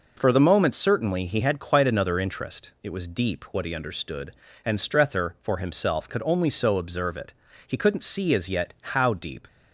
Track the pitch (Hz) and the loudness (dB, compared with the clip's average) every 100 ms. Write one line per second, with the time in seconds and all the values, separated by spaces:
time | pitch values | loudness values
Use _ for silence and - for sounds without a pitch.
0 | _ - 131 127 151 208 165 - 196 202 | _ 0 4 6 6 6 4 2 2 2
1 | 113 92 90 107 131 147 - 143 135 107 | 0 -2 -2 0 0 -2 2 4 4 2
2 | 92 87 95 - - - - _ 101 90 | 2 0 -2 -4 -8 -10 -12 _ -8 -8
3 | 87 87 120 82 - 98 85 82 80 - | -6 -2 -2 -2 -6 -6 -4 -6 -8 -10
4 | - 71 71 - - - 117 107 - 147 | -8 -8 -10 -14 -20 -8 -4 -2 2 2
5 | 143 95 87 - - 90 92 - 98 78 | 2 0 -2 -4 -4 -4 -4 -2 -2 -2
6 | - 120 156 180 165 - 117 98 85 87 | -4 -6 -2 0 2 2 2 0 -2 -4
7 | 87 82 - _ _ - - 123 208 202 | -4 -6 -12 _ _ -20 -8 0 0 0
8 | - - 185 110 87 90 87 - - 135 | -2 -2 2 0 0 -4 -4 -10 -4 0
9 | 127 92 82 65 - _ _ | 2 0 -8 -12 -18 _ _